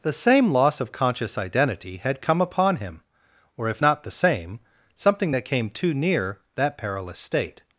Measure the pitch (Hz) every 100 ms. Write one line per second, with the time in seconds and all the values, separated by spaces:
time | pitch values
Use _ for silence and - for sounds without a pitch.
0 | 160 - 233 269 240 127 143 - 120 -
1 | 127 120 113 - 95 120 139 98 95 92
2 | 131 139 - 165 180 - 190 165 98 80
3 | _ _ _ _ _ - 113 110 147 147
4 | 101 - 180 113 82 107 _ _ _ -
5 | 202 202 175 135 - 131 110 - 180 139
6 | 170 156 95 101 _ - 143 143 104 98
7 | 90 - - 151 90 - _